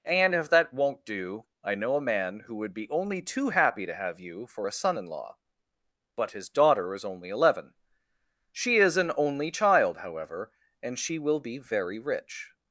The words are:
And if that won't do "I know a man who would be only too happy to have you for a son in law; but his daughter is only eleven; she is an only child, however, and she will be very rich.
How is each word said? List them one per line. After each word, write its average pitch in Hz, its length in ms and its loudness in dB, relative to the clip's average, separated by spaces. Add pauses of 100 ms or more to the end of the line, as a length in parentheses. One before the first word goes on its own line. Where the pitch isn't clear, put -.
And 185 300 2
if 160 160 0
that 165 240 6
won't 139 320 0
do 101 400 -6 (180)
"I 101 120 0
know 113 200 0
a 147 60 0
man 104 400 -2
who 113 140 -12
would 104 180 -6
be 110 160 -8
only 185 320 -4
too 262 280 -4
happy 127 360 2
to 85 80 -8
have 87 260 -6
you 90 280 -12
for 104 200 -8
a 101 80 -4
son 180 240 -2
in 98 120 -8
law; 73 320 -12 (760)
but 110 160 -2
his 98 180 -12
daughter 127 420 4
is 98 100 -8
only 92 280 -10
eleven; 117 420 2 (800)
she 233 240 0
is 185 220 6
an 170 180 2
only 147 340 0
child, 160 460 4
however, 82 560 -8 (300)
and 123 160 -8
she 165 200 -6
will 151 220 0
be 117 160 -10
very 104 420 -4
rich. - 520 -6 (200)